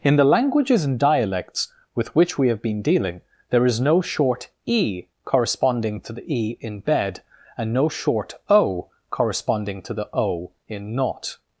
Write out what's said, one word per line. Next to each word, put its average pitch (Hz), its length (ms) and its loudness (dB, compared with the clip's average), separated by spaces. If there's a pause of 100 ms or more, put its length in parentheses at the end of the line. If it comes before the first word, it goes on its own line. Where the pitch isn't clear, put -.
In 143 120 4
the 143 80 6
languages 240 600 4
and 139 140 0
dialects 117 680 0 (260)
with - 220 -4
which 170 240 2
we 135 80 4
have 113 140 0
been 107 200 -4
dealing 104 400 0 (300)
there 123 160 4
is 113 120 0
no 151 220 2
short 131 480 -2 (160)
e 113 380 -2 (220)
corresponding 117 760 0
to - 120 -12
the 107 100 -12
e 120 360 -4
in 107 200 -10
bed 101 420 -2 (340)
and 110 160 -4
no 131 160 2
short 120 460 -2 (160)
o 113 380 2 (240)
corresponding 104 720 -2
to - 100 -8
the 107 180 -6
o 92 420 -2 (140)
in 104 280 -8
not. - 420 -6 (240)